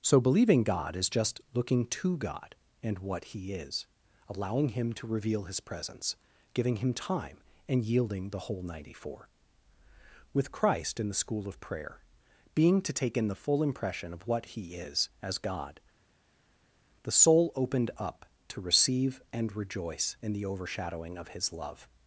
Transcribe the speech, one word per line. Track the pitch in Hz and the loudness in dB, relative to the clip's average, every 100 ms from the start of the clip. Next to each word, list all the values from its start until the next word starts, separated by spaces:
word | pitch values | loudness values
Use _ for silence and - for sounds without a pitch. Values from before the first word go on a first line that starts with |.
So | - 139 | 6 6
believing | 123 165 233 139 | 6 6 8 6
God | 107 87 73 | 6 0 -2
is | 87 95 | -2 0
just | 120 110 - _ | 2 0 -4 _
looking | 123 123 123 117 | -4 2 2 0
to | - 185 170 | -2 -2 -2
God | 101 - - - _ _ | -4 -6 -12 -20 _ _
and | 113 95 | -6 -4
what | 98 90 - | -4 -6 -6
He | 107 95 | -10 -6
is, | 95 69 - - _ _ _ - | -8 -6 -8 -10 _ _ _ -12
allowing | 95 98 120 147 | -6 -2 0 0
Him | 110 117 | 0 -4
to | 110 113 | -4 -4
reveal | 110 107 107 | -2 0 -2
His | 87 90 | -2 -10
presence, | - 85 - - - - _ _ _ | -8 -10 -10 -8 -8 -10 _ _ _
giving | - 120 110 | -2 0 0
Him | 127 | -2
time | 117 - 180 76 - _ _ - | -2 -4 -4 -4 -14 _ _ -2
and | 127 | 0
yielding | 110 120 117 98 95 | 2 2 2 -4 -6
the | 98 | -8
whole | - 95 | -6 -6
ninety | 87 82 73 - | -6 -8 -12 -12
four | 76 67 - _ _ _ _ _ - - - - - | -12 -12 -16 _ _ _ _ _ -20 -20 -20 -20 -2
With | 139 135 | -2 -2
Christ | - 214 92 80 - | 2 2 4 -2 -4
in | 104 | -2
the | 95 | -2
School | - 110 98 | -4 -4 -4
of | - | -10
Prayer. | - 82 73 - _ _ _ _ _ | -8 -8 -8 -14 _ _ _ _ _
being | - 165 190 | 4 6 6
to | 190 | 2
take | 143 127 117 | -2 0 2
in | 110 | 0
the | 98 | -2
full | - 143 | 0 2
impression | 151 - 95 90 87 | 2 0 -4 -4 -8
of | 85 90 | -8 -2
what | 85 - 113 | -2 -2 -10
He | 87 87 | -10 -10
is | 76 - - _ | -6 -4 -4 _
as | 95 92 | -6 -4
God, | 101 92 71 - _ _ _ _ _ _ _ _ _ _ _ _ | -4 -4 -6 -12 _ _ _ _ _ _ _ _ _ _ _ _
the | - | 0
soul | - 160 160 170 | 8 10 10 6
opened | - 127 131 117 - | 0 0 2 0 -2
up | 95 - - _ _ | -8 -8 -20 _ _
to | - | -8
receive | 90 - - 127 131 127 - | 0 2 4 2 0 -2 -10
and | 117 113 | -4 -4
rejoice | 104 98 101 85 78 - - | -4 -6 -4 -4 -4 -6 -4
in | 110 | -4
the | 101 | -4
overshadowing | 98 98 87 - 87 85 82 87 | -4 -4 -6 -4 -4 -6 -8 -10
of | 85 | -10
His | 87 - | -6 -6
love. | 82 76 69 - _ | -6 -8 -10 -20 _